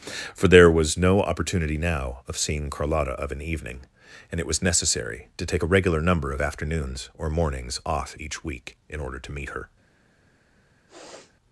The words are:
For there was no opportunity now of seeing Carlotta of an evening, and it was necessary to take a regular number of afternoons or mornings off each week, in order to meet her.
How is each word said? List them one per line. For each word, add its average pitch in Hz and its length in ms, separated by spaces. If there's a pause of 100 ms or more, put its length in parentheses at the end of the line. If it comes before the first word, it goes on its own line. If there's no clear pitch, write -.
(320)
For - 140
there 87 240
was 80 260
no 92 240
opportunity 80 560
now 71 500
of - 100
seeing 73 340
Carlotta 73 400
of 69 200
an 69 100
evening, 73 400 (500)
and 85 80
it 82 80
was - 140
necessary 60 640 (100)
to - 80
take 90 180
a 87 40
regular 90 340
number 78 320
of 67 100
afternoons 73 800
or 80 120
mornings 69 540
off 71 360
each 76 240
week, 71 340 (100)
in 76 120
order 65 180
to 69 140
meet 69 180
her. - 200 (1800)